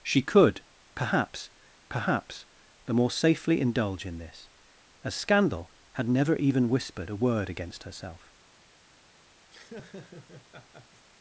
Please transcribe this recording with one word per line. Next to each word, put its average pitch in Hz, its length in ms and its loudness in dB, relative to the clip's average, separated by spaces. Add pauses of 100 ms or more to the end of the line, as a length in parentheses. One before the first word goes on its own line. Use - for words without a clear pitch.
She - 180 2
could, 156 400 6 (340)
perhaps - 540 -4 (400)
perhaps, - 560 -4 (400)
the 120 80 -2
more 120 180 4
safely 165 480 2
indulge 110 460 0
in 85 120 -8
this, - 320 -16 (540)
as 127 100 -6
scandal 170 580 0 (220)
had 117 140 -2
never 143 280 2
even 127 340 2
whispered 107 400 -4
a 104 60 -6
word 107 340 0
against 87 340 -10
herself. 90 480 -16 (3000)